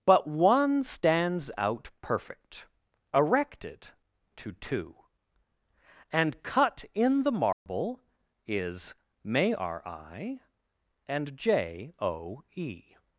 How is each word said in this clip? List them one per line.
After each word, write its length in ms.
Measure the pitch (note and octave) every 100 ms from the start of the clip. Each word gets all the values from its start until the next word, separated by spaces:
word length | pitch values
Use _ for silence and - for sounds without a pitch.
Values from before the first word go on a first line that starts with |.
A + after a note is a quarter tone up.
But 220 | - F#3 D3+
one 560 | D3+ F3+ C4 C#4+ C#4+
stands 680 | C4 - E3 E3 F3 F3+ C#3 -
out 340 | G2+ A2+ - _
perfect, 680 | - A2+ - - _ - - _ _ _ _
erected 760 | C#3 D3+ A3 - - E2+ C#2 - _ _ _ _ -
to 140 | A2
two, 440 | F2+ - B2 D#2 - _ _ _ _ _ _ _ _ _ - _
And 300 | D#3+ D#3+ -
cut 420 | - - C4 - -
in 300 | G3+ B3 C#4
the 80 | C#4
marble 680 | A3 A2 F#2 - F#2 F#3 B3+ _ _ _ _ -
is: 480 | G2+ F2+ F2+ - - _ _
"May 300 | G#2 B2 G3+
r 320 | A#3 F2+ E2 -
I 540 | D#2+ D#2 F2+ G#3 C4+ _ _ _ _ _ _ -
AND 300 | C#3+ C#3+ C#3
J 540 | A3 F#3 E2+ E2+ C3 _
O 440 | G2+ E2 E2 B2+ _
E." 420 | - D#3 F2+ _ _ _